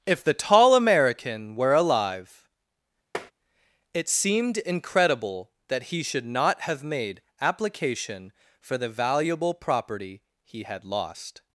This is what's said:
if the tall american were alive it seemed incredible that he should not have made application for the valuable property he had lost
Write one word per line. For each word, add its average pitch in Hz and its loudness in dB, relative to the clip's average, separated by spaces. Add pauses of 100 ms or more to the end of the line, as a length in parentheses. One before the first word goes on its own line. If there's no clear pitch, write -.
if 180 0
the 151 2
tall 233 6
american 131 2
were 131 2
alive 107 0 (1400)
it 165 -6
seemed 220 0
incredible 147 -2 (180)
that 127 -4
he 165 -6
should 127 -4
not 127 0
have 143 -6
made 123 -6 (220)
application 135 -4 (260)
for 131 -6
the 120 -4
valuable 151 -2
property 104 -6 (200)
he 110 -14
had 98 -10
lost 95 -8 (160)